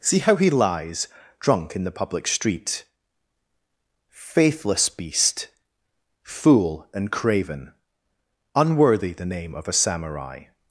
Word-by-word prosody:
See 190 - +3
how 215 +2 +4
he 190 -1 +4
lies 85 - -1 0.3
drunk 80 +3 0
in 95 - -4
the 90 - -5
public - - -6
street! - - -2 1.2
Faithless 155 - +1
beast! 85 -6 0 0.7
Fool 80 -1 +2
and 100 +1 -6
craven! 90 - -2 0.8
Unworthy 140 - +3
the 90 0 -12
name 85 -3 -8
of - - -12
a - - -5
Samurai!" 75 -6 -1
95 Hz, 110 wpm, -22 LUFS, -, 1.2 s, how